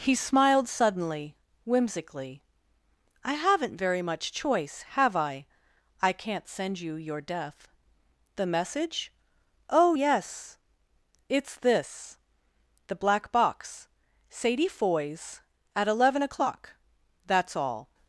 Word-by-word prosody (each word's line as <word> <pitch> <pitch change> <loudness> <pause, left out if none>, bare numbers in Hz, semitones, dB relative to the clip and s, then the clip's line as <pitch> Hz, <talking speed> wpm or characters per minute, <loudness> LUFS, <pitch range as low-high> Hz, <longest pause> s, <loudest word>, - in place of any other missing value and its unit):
He 265 -1 +4
smiled 270 0 +5
suddenly, 165 - -1 0.3
whimsically. 165 - -2 0.8
"I 275 - -2
haven't 345 - +2
very 180 -1 0
much 165 -2 -4
choice, 220 - -2 0.2
have 265 -7 +5
I? 145 -3 -2 0.6
I 190 -1 +5
can't 190 0 -7
send 195 -1 -6
you 165 -2 -7
your 155 -1 -7
death. 165 -1 -8 0.7
The 195 -2 -2
message? 185 - -3 0.6
Oh, 340 +2 +7
yes! 285 -2 0 0.7
It's 275 +1 -1
this: 245 -1 0 0.7
The 195 - -5
black 200 +3 +1
box. 235 -1 0 0.4
Sadie 260 +10 0
Foy's 160 - -3 0.3
at 205 +1 +1
eleven 260 +6 +4
o'clock. 280 - -3 0.5
That's 185 -2 +1
all." 120 -6 -4
195 Hz, 110 wpm, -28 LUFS, 165-265 Hz, 0.8 s, Oh